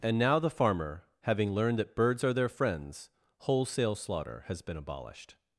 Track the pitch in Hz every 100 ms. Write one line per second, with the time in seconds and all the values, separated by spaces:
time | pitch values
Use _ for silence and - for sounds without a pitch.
0 | 113 113 123 156 160 - 117 90 76 82
1 | _ _ - 104 104 98 117 113 101 -
2 | 117 123 135 123 123 - 131 82 71 -
3 | - _ _ _ - 135 127 - 113 104
4 | - 87 67 57 - 90 - 80 71 69
5 | 57 - - - _